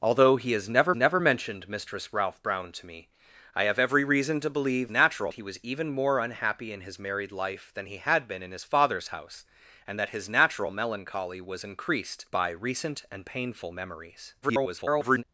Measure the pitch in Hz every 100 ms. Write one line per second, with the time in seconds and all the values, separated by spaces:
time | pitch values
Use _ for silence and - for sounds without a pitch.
0 | 110 120 131 131 120 107 98 120 156 120
1 | 135 175 165 123 - 98 95 104 - 98
2 | - 104 95 - 107 95 90 - 90 82
3 | 82 _ _ - - 95 104 104 127 139
4 | 143 139 139 156 151 143 135 127 120 113
5 | 156 - 98 - 98 92 120 135 160 135
6 | 135 135 117 113 110 104 113 101 95 92
7 | 98 101 101 95 95 98 - - 98 98
8 | 139 160 117 92 92 92 - 143 143 95
9 | - 82 76 - - _ - - - 101
10 | 101 110 92 120 156 - 90 98 117 104
11 | 90 98 90 92 92 92 104 101 - 143
12 | 90 - - 98 87 85 120 123 160 143
13 | - 98 92 127 123 113 87 87 92 80
14 | 82 - - _ 143 127 131 85 - 147
15 | 127 131 120